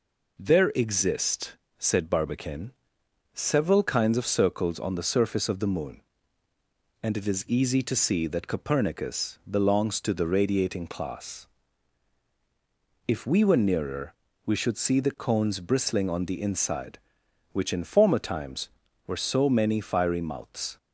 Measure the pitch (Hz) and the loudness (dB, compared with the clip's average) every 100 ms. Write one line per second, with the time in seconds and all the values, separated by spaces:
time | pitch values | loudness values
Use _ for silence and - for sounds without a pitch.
0 | _ _ _ - 98 170 190 - 113 98 | _ _ _ -12 4 6 6 2 0 2
1 | 92 71 - - - - _ _ - 95 | 0 0 -4 -4 -10 -14 _ _ 0 0
2 | 82 82 76 76 - 73 110 _ _ _ | 2 0 0 -4 -8 -8 -10 _ _ _
3 | _ _ _ - - 147 160 196 202 123 | _ _ _ -8 0 0 4 2 4 2
4 | 110 113 - - 92 - 90 82 82 87 | 2 2 0 2 2 2 -4 -2 -4 -4
5 | 85 123 110 107 - 95 101 90 71 55 | -2 0 0 0 -4 -2 -2 -2 -4 -12
6 | _ _ _ _ _ _ _ _ _ _ | _ _ _ _ _ _ _ _ _ _
7 | 110 107 101 92 - 123 127 131 127 127 | -4 -2 -2 -2 0 0 2 0 0 -2
8 | - 90 80 85 - 101 - 147 98 76 | 0 0 0 -4 -4 -6 0 0 0 -2
9 | 65 - - - - 101 98 101 110 - | -8 -6 -8 -10 -4 2 4 4 0 -2
10 | - 92 82 95 101 98 92 90 82 - | -2 0 0 2 2 0 0 -4 -10 -8
11 | 71 60 - - - _ _ _ _ _ | -8 -8 -14 -16 -20 _ _ _ _ _
12 | _ _ _ _ _ _ _ _ _ _ | _ _ _ _ _ _ _ _ _ _
13 | - 113 117 185 208 156 101 87 71 69 | -4 -2 2 2 4 4 4 2 -2 -6
14 | 69 _ _ _ - 104 123 107 - 135 | -10 _ _ _ -4 0 0 -2 0 0
15 | 135 - - 110 107 95 87 131 - 107 | 0 -2 0 2 2 -2 -2 0 2 0
16 | 95 87 90 85 101 92 - 71 64 - | 0 -2 -2 -2 -2 -2 -2 -4 -8 -16
17 | _ _ _ _ _ 98 95 90 85 - | _ _ _ _ _ -4 -2 -4 2 6
18 | 208 120 - 82 69 65 - _ _ _ | 6 4 0 -6 -6 -10 -12 _ _ _
19 | - 92 - 131 139 120 107 110 101 92 | -8 -6 -2 0 4 4 2 0 0 0
20 | 90 87 82 67 55 - - - _ | 2 0 -4 -8 -12 -10 -10 -12 _